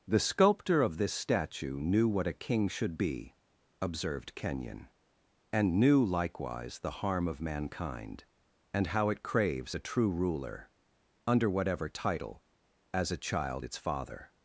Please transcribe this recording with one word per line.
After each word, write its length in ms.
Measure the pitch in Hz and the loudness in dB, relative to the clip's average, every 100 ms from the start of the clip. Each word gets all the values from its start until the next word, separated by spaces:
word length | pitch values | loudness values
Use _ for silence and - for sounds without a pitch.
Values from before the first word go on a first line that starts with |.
| - | 4
"The 120 | 104 | 2
sculptor 640 | - - 196 202 - 165 | 2 6 6 6 2 2
of 160 | 117 80 | 2 2
this 160 | 101 | -2
statue 680 | - - 107 76 - 71 69 | -2 0 0 0 -6 -6 -2
knew 280 | 80 104 113 | 2 4 4
what 200 | 101 87 | 2 -2
a 60 | |
king 340 | - - 113 98 | -4 -2 0 0
should 300 | - 107 80 | 0 -4 0
be," 380 | 92 64 62 _ _ _ _ _ | -2 -2 -10 _ _ _ _ _
observed 540 | 92 78 85 71 - | -6 -2 -4 -4 -8
Kenyon, 540 | - 101 69 58 52 - _ _ _ _ _ _ | -8 -4 -4 -6 -12 -16 _ _ _ _ _ _
"and 260 | 110 101 87 | 0 2 6
knew, 240 | 131 143 | 6 6
likewise, 760 | 110 90 87 - 65 60 60 - | 4 2 -2 -4 -6 -6 -8 -8
the 120 | 85 | -8
harm 360 | - 101 92 87 | -2 -2 0 0
of 140 | 71 | -2
mankind, 840 | 80 73 73 - 80 60 53 50 - _ _ _ _ | -4 -2 -4 -4 -6 -6 -10 -12 -16 _ _ _ _
and 140 | 101 90 | 0 2
how 220 | 107 107 | 2 2
it 140 | 104 | 0
craves 520 | - 117 98 65 62 | 0 2 2 -2 -6
a 60 | 78 | -8
true 300 | - - 110 | -2 2 2
ruler, 600 | 85 90 78 62 52 - _ _ _ _ _ - | 2 0 -2 -6 -10 -16 _ _ _ _ _ 2
under 220 | 120 113 | 4 4
whatever 400 | 95 92 87 78 | 2 0 0 -4
title, 520 | - 104 85 55 - _ _ _ _ _ | -4 -2 -2 -6 -12 _ _ _ _ _
as 180 | 92 87 | -2 -2
a 60 | 87 | -2
child 480 | - 85 69 65 | -2 -2 -2 -4
its 140 | 60 - | -6 -6
father." 560 | 85 71 64 - - _ | -4 -4 -6 -12 -16 _